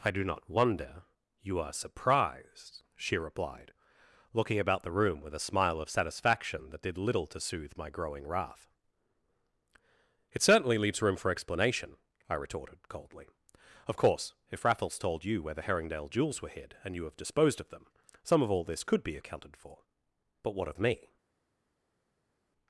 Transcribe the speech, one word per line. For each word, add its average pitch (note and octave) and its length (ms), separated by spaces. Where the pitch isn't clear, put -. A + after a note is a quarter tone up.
"I G#2+ 80
do F#2+ 120
not F2 260
wonder F2 540
you F#2 200
are D2+ 140
surprised," - 1080
she - 220
replied, D#2 540
looking A2 240
about F#2+ 240
the F2 100
room F2+ 300
with D2+ 140
a D2+ 40
smile F#2 400
of D#2 120
satisfaction - 800
that D2+ 100
did F2+ 160
little G2 300
to - 120
soothe D#2 380
my D#2 140
growing C#2+ 340
wrath. F2 420
"It - 100
certainly C3+ 380
leaves G#2 240
room F#2+ 140
for - 120
explanation," - 680
I - 60
retorted, C#2+ 540
coldly. - 420
"Of A2+ 80
course, - 380
if - 160
Raffles A2+ 320
told E2 260
you G2 200
where D#2 100
the - 80
Herringdale D#2+ 480
jewels C#3 320
were D#2+ 80
hid - 340
and F#2 120
you F2 80
have D#2 140
disposed - 440
of - 80
them, - 160
some E3 180
of A2+ 80
all F#2 140
this - 200
could G3+ 200
be D2+ 140
accounted - 380
for; - 280
but G#2+ 120
what F#2 160
of E2 100
me? A2+ 320